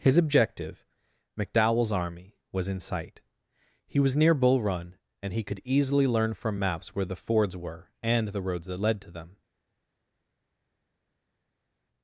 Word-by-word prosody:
His 135 +3 +5
objective, 145 -8 +2 0.5
McDowell's 115 +2 +2
army, 90 +1 -4 0.2
was 95 -1 -2
in 95 -1 -3
sight; 90 - -6 0.6
he - - -1
was 135 0 +3
near 160 +2 +7
Bull 130 -3 +4
Run, 90 -4 -4 0.2
and 100 -1 -5
he 115 +3 -2
could 100 -1 -7
easily 140 +1 +3
learn 110 -2 +1
from 110 -2 -4
maps 95 -4 -3
where 100 - 0
the 95 0 -6
fords 105 -2 +1
were 85 -1 -10
and 115 -1 +2
the 100 0 -4
roads 90 -2 -4
that 90 +1 -6
led 105 -1 +1
to 85 - -17
them. 85 +2 -13
105 Hz, 150 wpm, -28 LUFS, 90-120 Hz, 0.6 s, near